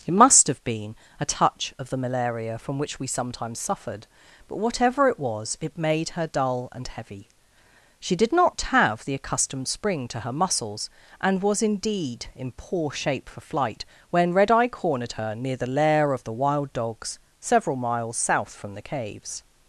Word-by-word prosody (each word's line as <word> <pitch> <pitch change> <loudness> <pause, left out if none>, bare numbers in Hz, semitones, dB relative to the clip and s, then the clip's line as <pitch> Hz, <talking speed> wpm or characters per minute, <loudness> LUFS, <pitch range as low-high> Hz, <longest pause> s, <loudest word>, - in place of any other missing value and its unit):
It 160 - -1
must 245 +6 +11
have 145 -5 -3
been 110 -3 -6 0.2
a - - -3
touch - - +1
of 135 -2 -11
the 130 - -3
malaria 120 -3 -3
from 140 +5 -7
which 150 - -5
we 135 - -6
sometimes 120 -2 -5
suffered; 120 - -6 0.4
but - - -10
whatever 245 +5 +3
it 250 - +1
was, 110 -5 -4
it 160 +1 -8
made 160 +1 -1
her 165 - -1
dull 130 -5 -2
and 125 0 -11
heavy. 105 -2 -15 0.7
She 185 - -1
did 225 +6 +2
not 345 -1 +4
have 185 - +3
the 140 - -4
accustomed 135 -1 -2
spring 175 - -2
to 115 0 -8
her 120 +1 -7
muscles, 120 - -1 0.3
and 190 0 +1
was 205 +1 +2
indeed 205 - -2
in 130 -1 -9
poor 160 -7 -4
shape - - -3
for - - -16
flight - - -4 0.2
when 175 0 +3
Red 200 +3 +5
Eye 235 +2 +6
cornered 135 - -3
her 110 -2 -6
near 130 +2 -5
the 125 - -4
lair 150 +1 +3
of 125 -1 -5
the 110 - -9
wild 140 +3 -1
dogs, 115 -2 -6 0.2
several 225 - +2
miles 120 -2 -3
south - - +1
from 100 -1 -13
the 105 - -12
caves. - - -8
135 Hz, 185 wpm, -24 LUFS, 120-185 Hz, 0.7 s, must